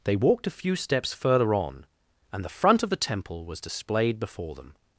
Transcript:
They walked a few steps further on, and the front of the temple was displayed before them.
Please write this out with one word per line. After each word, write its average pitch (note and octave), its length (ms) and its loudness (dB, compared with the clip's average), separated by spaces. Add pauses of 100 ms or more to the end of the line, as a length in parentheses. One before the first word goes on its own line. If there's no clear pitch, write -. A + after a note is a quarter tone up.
They G2+ 120 2
walked D#3+ 320 4
a G3 40 -2
few F#3 240 -4
steps - 380 -2
further B2+ 400 2
on, C#2 320 -2 (480)
and G2 100 -4
the E2 120 -8
front A3 260 6
of G#3+ 80 -2
the F3+ 80 -2
temple F2+ 480 -4
was E2 160 -10
displayed A2 580 -2
before F2 360 -8
them. C2 200 -16 (240)